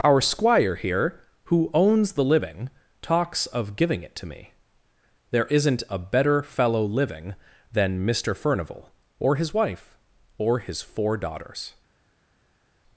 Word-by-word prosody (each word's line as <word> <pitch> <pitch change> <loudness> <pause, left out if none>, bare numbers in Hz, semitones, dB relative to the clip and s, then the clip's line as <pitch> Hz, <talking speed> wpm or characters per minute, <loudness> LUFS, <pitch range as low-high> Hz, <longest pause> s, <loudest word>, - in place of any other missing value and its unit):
Our 145 -2 +7
squire 225 - +4
here, - - -2 0.2
who 170 -1 +2
owns 210 +1 +4
the 140 -7 +1
living, 130 - 0 0.3
talks 170 +1 0
of 110 -4 -6
giving 165 - 0
it - - -18
to - - -10
me. - - -15 0.8
There 120 -1 +1
isn't 145 -5 +2
a 95 -2 -4
better 135 +11 +2
fellow 120 -6 0
living 100 - -3 0.4
than 95 -3 0
Mister 115 +2 0
Furnival, - - -4 0.3
or 140 +2 +2
his 160 +1 -3
wife, 220 -1 -3 0.4
or 115 +3 +2
his 95 -7 -7
four 110 0 -3
daughters." 80 -3 -9
125 Hz, 135 wpm, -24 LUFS, 105-155 Hz, 0.8 s, Our